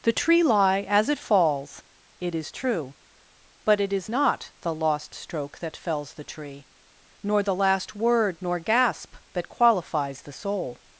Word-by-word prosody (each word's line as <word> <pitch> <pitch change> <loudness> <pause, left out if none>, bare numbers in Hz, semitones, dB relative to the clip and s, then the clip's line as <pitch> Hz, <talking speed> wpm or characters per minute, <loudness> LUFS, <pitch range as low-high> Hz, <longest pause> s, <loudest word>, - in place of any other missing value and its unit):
The 230 - +4
tree 335 +8 +4
lie 200 - +4
as 205 +3 +4
it 295 - +1
falls, 150 -9 +1 0.4
it 175 -1 -4
is 160 -1 -4
true, 170 - -3 0.7
but 210 -1 +5
it 200 0 -1
is 195 +1 -2
not 265 +6 0
the 165 - -2
lost 155 -1 -1
stroke 145 -3 -7
that 165 -2 -6
fells 150 -4 -5
the 150 - -11
tree, 145 -2 -12 0.5
nor 205 0 +1
the 195 -2 0
last 195 +2 +1
word 225 -4 +2
nor 175 -1 -2
gasp 230 +7 +1 0.2
that 175 -2 -4
qualifies 160 - +1
the 145 - -13
soul. 195 -11 -4
190 Hz, 165 wpm, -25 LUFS, 155-215 Hz, 0.7 s, but